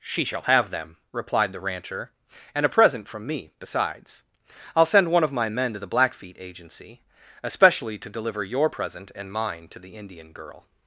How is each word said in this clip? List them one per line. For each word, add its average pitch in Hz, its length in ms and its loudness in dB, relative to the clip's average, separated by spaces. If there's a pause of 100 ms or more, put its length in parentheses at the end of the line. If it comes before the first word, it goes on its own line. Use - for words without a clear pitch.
"She - 200 -4
shall 101 180 -4
have 123 280 4
them," 82 260 -8 (160)
replied 113 400 0
the 95 80 -10
rancher, 95 500 -8 (440)
"and 147 100 0
a 147 60 4
present 139 360 4
from 110 200 -12
me, 120 340 -8
besides. - 600 -6 (520)
I'll 165 120 6
send 180 260 4
one 170 120 6
of 139 80 -2
my 117 180 0
men 120 240 -2
to 101 60 -8
the 98 60 -8
Blackfeet 107 540 0
Agency 90 640 -14 (400)
especially 120 560 6
to - 100 -12
deliver 107 340 -4
your 127 280 0
present 90 480 -6
and 98 160 -10
mine 95 340 -6
to 92 140 -16
the 92 160 -16
Indian 87 360 -14
girl." 78 360 -16 (180)